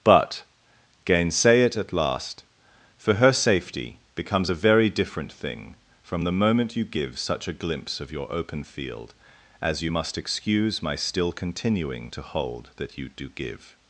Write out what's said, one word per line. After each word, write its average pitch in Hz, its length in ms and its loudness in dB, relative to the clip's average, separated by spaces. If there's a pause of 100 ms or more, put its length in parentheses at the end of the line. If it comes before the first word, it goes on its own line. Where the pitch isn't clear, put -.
But, - 400 6 (640)
gainsay 92 560 4
it 123 160 2
at 98 160 -6
last, 73 500 -2 (540)
for 107 180 2
her 127 160 8
safety 87 680 0 (160)
becomes 90 340 0
a 90 60 0
very 107 360 4
different 87 420 -4
thing 57 440 -12 (260)
from 85 220 -4
the 87 100 0
moment 110 440 2
you 113 80 -2
give 67 340 -6
such - 300 -6
a 90 40 -6
glimpse 78 480 -6
of 71 120 -10
your 71 200 -8
open 78 320 -6
field 57 500 -12 (460)
as 78 220 -4
you 80 80 -2
must 82 300 -4
excuse 107 640 -2
my 76 140 -4
still 87 360 -4
continuing 85 760 -4
to - 120 -12
hold 60 540 -6
that - 220 -10
you 67 100 -10
do - 220 -12
give. - 460 -12 (140)